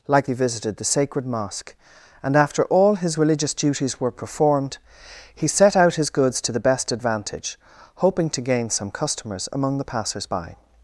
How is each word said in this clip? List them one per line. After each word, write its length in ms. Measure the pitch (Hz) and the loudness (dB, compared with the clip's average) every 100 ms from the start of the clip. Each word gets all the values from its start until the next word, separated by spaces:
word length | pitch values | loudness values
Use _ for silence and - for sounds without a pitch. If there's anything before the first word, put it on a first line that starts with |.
| - | 4
Like 220 | 143 | 2
he 80 | 139 | 2
visited 440 | 123 127 113 110 98 | 0 0 0 -6 -4
the 80 | |
sacred 400 | 110 143 143 143 | -2 0 0 -4
Mosque, 500 | 127 117 98 - - - _ - - _ | -4 -6 -6 -10 -16 -20 _ -20 -20 _
and 120 | 135 | 2
after 300 | 147 147 - | 4 4 2
all 300 | - 185 202 | 2 4 4
his 220 | 202 175 156 | 4 -2 2
religious 360 | 156 156 151 | 2 2 -2
duties 480 | - 147 139 131 - | 0 -2 0 -4 -2
were 100 | 123 | -4
performed, 680 | - 110 - 151 143 135 - _ - - - - | -4 -14 0 2 2 0 -10 _ -20 -20 -20 -20
he 140 | - 156 | -6 -4
set 300 | - 196 190 | 4 4 6
out 180 | 175 | 4
his 140 | 165 151 | 4 -2
goods 320 | - 131 123 | 2 2 0
to 120 | - | -4
the 60 | 117 | 0
best 320 | 123 131 - | 0 0 -2
advantage, 680 | 120 120 107 - - - - _ - - - | -2 -2 -2 -6 -10 -12 -14 _ -20 -20 0
hoping 320 | 185 190 165 | 2 2 -2
to 100 | - | -2
gain 280 | 123 123 113 | -2 -2 0
some 220 | - 101 | -6 -6
customers 580 | - 151 - 113 95 - | -6 -6 -6 -8 -8 -6
among 240 | 139 135 139 | -4 -2 -2
the 80 | |
passers 420 | 139 120 - 104 | -4 -6 -6 -8
by. 320 | - 95 85 - _ _ | -6 -6 -6 -16 _ _